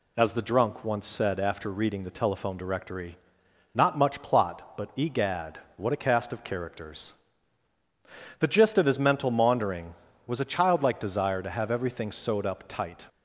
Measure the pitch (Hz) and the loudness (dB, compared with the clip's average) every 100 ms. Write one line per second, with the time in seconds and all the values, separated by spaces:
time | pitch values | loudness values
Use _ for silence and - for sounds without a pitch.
0 | _ - 113 120 107 123 113 - 110 104 | _ 2 2 2 0 2 2 -2 -6 -4
1 | - - 107 95 98 98 107 95 110 101 | -4 -2 0 0 -2 -2 -8 -2 -2 -2
2 | 92 - 110 95 101 92 92 95 - 92 | -8 -2 -2 0 -6 -6 -6 -6 -6 -10
3 | 87 82 _ _ _ _ _ 113 165 147 | -10 -14 _ _ _ _ _ 2 2 4
4 | 143 - - 127 87 85 - - 101 - | 0 0 2 4 4 -4 -14 -12 -10 -4
5 | 156 131 101 90 80 - - - 104 143 | -2 0 0 -2 -8 -14 -20 -6 -4 -2
6 | 135 120 - 123 - 92 85 - 78 76 | 2 2 0 -12 -8 -8 -8 -12 -16 -14
7 | - _ _ _ _ _ _ _ _ _ | -18 _ _ _ _ _ _ _ _ _
8 | _ - - - 160 202 220 208 147 127 | _ -20 -20 -2 2 6 6 6 4 4
9 | 139 139 131 117 117 123 104 90 85 85 | 4 4 2 4 4 4 0 -4 -8 -16
10 | _ _ - 123 135 - 185 175 139 113 | _ _ -8 -4 -2 2 2 4 2 0
11 | 104 95 95 95 92 95 107 117 127 - | -4 0 0 -2 -4 -4 -2 -2 -2 -4
12 | 107 - - 104 98 92 - - 87 85 | -8 -6 -2 -2 -2 -6 -10 -8 -8 -8
13 | - _ | -20 _